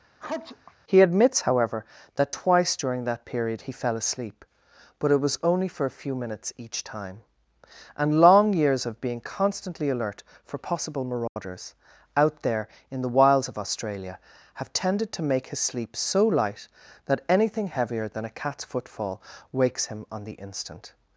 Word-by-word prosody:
He 190 0 +8
admits, 210 +8 +6
however, 115 -3 +1 0.3
that 140 0 0
twice 180 +2 +3
during 125 -4 -3
that 120 -1 -4
period 115 -2 -4
he 135 -1 -8
fell 120 -2 -2
asleep, 115 -2 -4 0.5
but 145 -1 +2
it 140 - +5
was 145 -1 0
only 180 +2 +2
for 140 -5 -3
a - - -9
few 140 - -5
minutes 120 -4 -6
each 115 -2 -6
time; 100 0 -11 0.7
and 150 +2 +2
long 200 +4 +9
years 145 -7 +2
of 115 -1 -7
being 120 -2 -4
constantly 195 - -2
alert 115 -6 -3 0.2
for - - -8
possible 155 -5 -4
marauders 115 -7 -7 0.4
out 150 +1 +3
there 110 -2 -1 0.2
in 130 -1 -6
the 125 -1 -3
wilds 135 0 +7
of - - -10
Australia 100 -2 -5 0.4
have - - -10
tended 205 +4 0
to 165 - -5
make 130 -3 0
his 145 - -6
sleep 120 -3 -2
so 200 +3 +3
light 105 - 0 0.4
that 135 - 0
anything 210 +2 +2
heavier 120 -6 -3
than 110 +1 -7
a 110 - -7
cat's 145 +5 -7
footfall 105 -6 -7 0.3
wakes 130 -1 +1
him 110 -1 -11
on 110 -2 -10
the 110 - -10
instant. 100 +1 -11
130 Hz, 165 wpm, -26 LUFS, 115-155 Hz, 0.7 s, long